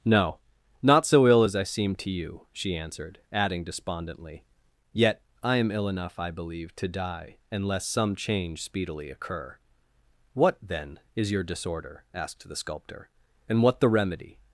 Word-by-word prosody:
"No; 105 Hz, -4 st, +4 dB, 0.4 s
not 145 Hz, +4 st, +8 dB
so 145 Hz, -5 st, +8 dB
ill 120 Hz, -2 st, +9 dB
as 105 Hz, -2 st, +3 dB
I 95 Hz, -1 st, +1 dB
seem 100 Hz, 0 st, -1 dB
to 95 Hz, -, -7 dB
you," 85 Hz, -4 st, -7 dB
she 95 Hz, -3 st, -3 dB
answered; 80 Hz, -1 st, -10 dB
adding 100 Hz, -4 st, 0 dB
despondently, 85 Hz, -3 st, -9 dB, 0.5 s
"yet -, -, +3 dB, 0.2 s
I 125 Hz, +1 st, +3 dB
am 115 Hz, -2 st, +2 dB
ill 105 Hz, -1 st, -2 dB
enough, 90 Hz, -2 st, -6 dB
I 85 Hz, 0 st, -4 dB
believe, 85 Hz, +1 st, -10 dB
to 95 Hz, -, -4 dB
die, 90 Hz, -3 st, -7 dB, 0.2 s
unless 100 Hz, -2 st, -2 dB
some 110 Hz, -4 st, +1 dB
change 90 Hz, -6 st, -3 dB
speedily 80 Hz, -6 st, -6 dB
occur." -, -, -9 dB, 0.8 s
"What, -, -, +4 dB
then, 75 Hz, -1 st, -8 dB, 0.2 s
is 105 Hz, -2 st, -1 dB
your 100 Hz, -2 st, 0 dB
disorder?" 85 Hz, -2 st, -7 dB
asked -, -, -8 dB
the -, -, -13 dB
sculptor; -, -, -9 dB, 0.4 s
"and 115 Hz, +1 st, +3 dB
what 125 Hz, +1 st, +5 dB
the 130 Hz, -, +7 dB
remedy?" 100 Hz, -, 0 dB
95 Hz, 160 wpm, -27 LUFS, 85-110 Hz, 0.8 s, ill